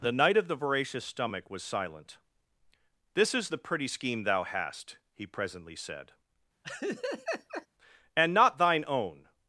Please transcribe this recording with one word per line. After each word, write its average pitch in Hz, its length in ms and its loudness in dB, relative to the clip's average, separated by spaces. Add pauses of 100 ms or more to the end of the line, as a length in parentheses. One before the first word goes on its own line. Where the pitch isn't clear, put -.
The 120 100 2
Knight 147 240 6
of 202 120 4
the 165 80 -2
Voracious 135 500 -2
Stomach 104 460 -6
was 95 100 -8
silent. 80 560 -6 (960)
"This 214 220 4
is 233 160 -2
the 156 80 -4
pretty 147 320 -2
scheme 117 340 -2
thou 95 200 4
hast," - 540 -6 (160)
he 101 140 -10
presently 87 480 -8
said. 71 380 -12 (2000)
"And 165 200 4
not 233 240 6
thine 170 280 4
own. 98 420 -2 (200)